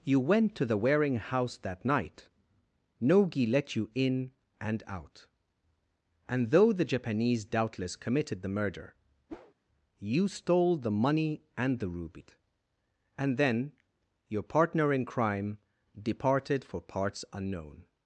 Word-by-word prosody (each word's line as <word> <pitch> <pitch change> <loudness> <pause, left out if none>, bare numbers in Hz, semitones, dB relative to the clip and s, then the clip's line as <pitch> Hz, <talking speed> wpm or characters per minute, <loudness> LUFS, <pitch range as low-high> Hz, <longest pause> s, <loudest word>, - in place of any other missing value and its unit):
You 135 0 +4
went 205 - +3
to - - 0
the 115 -2 +1
Waring 135 +4 +3
house 125 +1 -3
that 95 -6 -9
night, - - -1 0.7
Nogi 160 - +5
let 140 +5 0
you 110 -1 -3
in 130 0 0 0.3
and 110 0 -4
out, 95 -7 -13 1.0
and 125 -2 -1
though 215 - +7
the 170 -5 -1
Japanese 120 -2 0
doubtless 110 -5 -3
committed 135 -4 -2
the 95 - -6
murder, 100 -2 -4 1.0
you 135 - +1
stole 175 -3 +2
the 120 -6 -3
money 150 +8 +1
and 130 +1 0
the 105 -6 -5
ruby, 85 -2 -11 0.9
and 135 -2 -1
then, 135 0 +1 0.6
your 105 -2 -3
partner 155 - +3
in 130 -3 +1
crime 105 -3 -2 0.4
departed 135 +4 0
for 85 - -9
parts 95 +3 -5
unknown." 95 -7 -9
125 Hz, 130 wpm, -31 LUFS, 105-145 Hz, 1.0 s, though